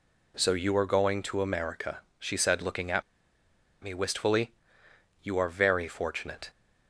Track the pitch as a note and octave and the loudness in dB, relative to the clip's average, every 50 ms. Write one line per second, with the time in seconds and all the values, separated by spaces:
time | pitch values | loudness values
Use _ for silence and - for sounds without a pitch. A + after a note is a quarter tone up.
0 | _ _ _ _ _ _ _ - - F#2+ F#2 F2+ F2 G2 G2 G2+ G2+ F#2+ G2+ G2 | _ _ _ _ _ _ _ 0 2 2 2 2 2 2 2 2 2 4 4 4
1 | G2 G2 G2+ G2+ F#2+ - - G2 G2 G2 F#2+ E2+ E2 E2 E2 - - - - - | 4 2 0 -2 -4 -4 -2 -2 0 0 0 -2 -2 -4 -6 -6 -8 -8 -8 -10
2 | _ _ _ _ - - G2+ F#2 - G2 F2+ F2 F2 F#2 - - F2+ F2 F2+ G2 | _ _ _ _ -8 -6 -2 0 2 2 2 2 -2 -6 -4 -4 -4 -2 -2 -2
3 | - _ _ _ _ _ _ _ _ _ _ _ _ _ _ _ G2 G2+ F#2 F2+ | -2 _ _ _ _ _ _ _ _ _ _ _ _ _ _ _ -12 -10 -4 -4
4 | F#2+ F#2 - - - G#2+ G#2+ A2 A#2 - _ _ _ _ _ _ - - - _ | -2 -2 -2 0 2 2 2 2 2 -2 _ _ _ _ _ _ -20 -20 -20 _
5 | _ _ _ _ _ G2+ G2 F#2 F2+ E2+ E2+ F#2 G2 G2 F#2 F2+ E2+ D#2+ - - | _ _ _ _ _ -2 0 0 0 0 2 4 4 4 4 2 0 -6 -6 -4
6 | E2+ E2 - - - D2 - - - - _ _ _ _ _ _ _ | -4 -4 -4 -6 -10 -10 -12 -12 -14 -16 _ _ _ _ _ _ _